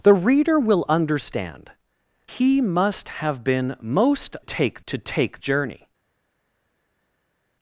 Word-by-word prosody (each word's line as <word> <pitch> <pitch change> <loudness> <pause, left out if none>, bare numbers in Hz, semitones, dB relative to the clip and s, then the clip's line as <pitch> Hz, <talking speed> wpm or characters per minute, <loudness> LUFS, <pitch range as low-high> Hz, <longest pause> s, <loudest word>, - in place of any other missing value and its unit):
The 205 - +10
reader 280 - +4
will 220 -8 +2
understand 155 -2 -2 0.5
he 270 +2 +2
must 195 -2 0
have 150 -6 -5
been 130 +1 -1
most 220 - 0
take - - -3
to - - -3
take - - -3
journey. 140 -4 -3
180 Hz, 100 wpm, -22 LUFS, -, 0.5 s, The